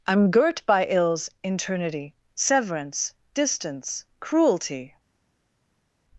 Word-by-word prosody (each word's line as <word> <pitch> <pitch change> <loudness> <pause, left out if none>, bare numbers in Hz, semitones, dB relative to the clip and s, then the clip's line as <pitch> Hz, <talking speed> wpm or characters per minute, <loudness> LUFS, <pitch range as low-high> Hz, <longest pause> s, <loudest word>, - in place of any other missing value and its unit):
I'm 195 0 +5
girt 330 - +4
by 195 -3 +4
ills 170 -3 +1
eternity 170 -5 -4 0.2
Severance, 170 - 0 0.2
distance, 180 - -2
cruelty! 160 - 0
180 Hz, 80 wpm, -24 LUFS, 155-225 Hz, 0.2 s, I'm